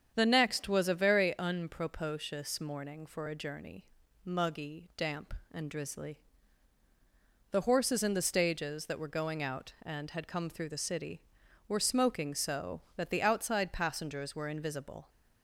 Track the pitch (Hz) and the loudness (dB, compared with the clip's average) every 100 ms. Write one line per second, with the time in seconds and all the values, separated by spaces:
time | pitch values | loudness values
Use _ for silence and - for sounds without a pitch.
0 | _ - 226 254 240 - - 196 180 175 | _ 2 6 8 6 2 2 4 4 4
1 | 196 208 180 - 175 180 165 - 165 - | 6 6 6 2 -2 -2 -4 -4 -6 -4
2 | 156 151 - 147 143 - 151 143 143 151 | -4 -4 -6 -6 -6 -6 -4 -6 -8 -10
3 | 156 - 151 156 151 147 - 190 - - | -10 -8 -6 -6 -6 -8 -12 -14 -18 -20
4 | _ _ 180 180 170 151 147 156 175 - | _ _ -4 0 0 0 -8 -10 -16 -4
5 | 160 147 - - - 170 151 151 143 - | -2 -2 -6 -10 -8 -8 -6 -6 -6 -8
6 | 147 147 _ _ _ _ _ _ _ _ | -10 -10 _ _ _ _ _ _ _ _
7 | _ _ _ _ _ 196 214 254 247 240 | _ _ _ _ _ 0 4 4 4 2
8 | 208 190 - 185 175 160 147 151 - 156 | 2 2 2 4 4 2 -4 -6 -6 -6
9 | 151 160 156 156 143 131 - - - 151 | -2 -2 -2 0 -2 -4 -10 -14 -8 -6
10 | 151 165 156 175 170 - 160 156 - 170 | -6 -8 -4 -4 -4 -6 -6 -4 -4 -4
11 | 156 165 _ _ - - - 208 - 254 | -6 -10 _ _ -20 -20 -2 0 2 4
12 | 254 - 147 147 - 143 90 117 - - | 4 2 -4 -2 -2 -2 -4 -8 -10 -6
13 | 175 180 208 220 - 214 185 - 165 - | -2 2 4 2 0 0 0 0 -2 -2
14 | 160 143 139 156 151 151 156 143 135 - | -6 -6 -6 -6 -6 -4 -4 -6 -8 -14
15 | - _ _ _ | -16 _ _ _